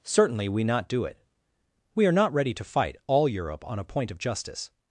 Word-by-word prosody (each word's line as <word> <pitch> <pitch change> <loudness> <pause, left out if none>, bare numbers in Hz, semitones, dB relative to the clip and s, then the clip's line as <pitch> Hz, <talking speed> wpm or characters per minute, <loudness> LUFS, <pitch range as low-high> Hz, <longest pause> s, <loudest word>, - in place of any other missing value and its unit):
Certainly 115 - +3
we 110 +3 0
not 120 +2 0
do 125 -2 0
it. - - -9 0.8
We 215 -1 +5
are 185 - +6
not 205 +2 +4
ready 140 -4 +1
to - - -8
fight - - -1
all 140 +2 +5
Europe 85 - -6
on 120 - -6
a 100 - -5
point 120 +2 -4
of 90 - -12
justice. - - -5
120 Hz, 220 wpm, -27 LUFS, 105-145 Hz, 0.8 s, are